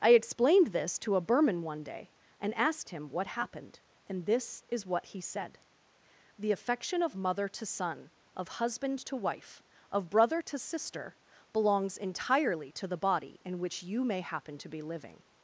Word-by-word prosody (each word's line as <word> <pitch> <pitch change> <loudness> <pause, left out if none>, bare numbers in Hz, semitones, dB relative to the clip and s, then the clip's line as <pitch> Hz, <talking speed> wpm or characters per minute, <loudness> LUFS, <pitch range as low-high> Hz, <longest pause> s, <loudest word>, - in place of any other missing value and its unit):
I 225 - +10
explained 255 - +8
this 175 -2 -1
to 205 -3 +1
a 185 - +4
Burman 235 - +4
one 155 -2 -6
day, 145 - -11 0.3
and 205 +2 -2
asked 310 +3 +2
him 150 -6 -9
what 180 +7 -2
happened, 240 0 -6 0.3
and 185 -3 -5
this 235 +5 0
is 240 -3 -3
what 180 -2 -2
he 195 - -10
said: - - -6 0.8
'The 215 +1 +1
affection 245 - 0
of 330 - -1
mother 190 +1 0
to 220 +2 -7
son, 170 -7 -4 0.3
of 185 -1 -7
husband 245 +4 -1
to 270 - -5
wife, - - -4 0.3
of 200 -3 0
brother 225 - +6
to 290 -3 -6
sister, 320 +5 -6 0.3
belongs 200 -3 +3
entirely 185 - +1
to 175 +5 -6
the 180 - -2
body 195 +3 0
in 180 -1 -5
which 180 0 -4
you 220 +8 -1
may 195 -6 0
happen 155 -3 -7
to - - -12
be 155 - -8
living. 160 0 -10
200 Hz, 180 wpm, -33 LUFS, 175-240 Hz, 0.8 s, I